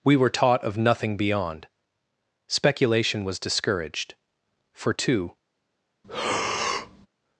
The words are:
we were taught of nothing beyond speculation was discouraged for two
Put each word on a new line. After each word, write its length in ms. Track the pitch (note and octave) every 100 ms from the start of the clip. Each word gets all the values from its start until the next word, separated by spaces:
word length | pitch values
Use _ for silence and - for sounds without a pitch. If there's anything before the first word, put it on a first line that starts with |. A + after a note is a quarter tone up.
we 140 | C#3 C#3+
were 140 | B2
taught 320 | - C3 B2
of 160 | A#2 G#2
nothing 360 | A#2 A#2 A2
beyond 520 | G2+ G2+ G2+ F2 D#2+ - _ _ _ _ _ _ _ _
speculation 760 | - D3 - B2 A2+ A2 A2
was 160 | F#2+ F#2
discouraged 760 | G2 - - F#2+ D#2 - - - _ _ _ _ _
for 200 | - B2
two 420 | - - A#2 F2 - _ _ _ _ _ _ - - - - - - - - - - _ _ _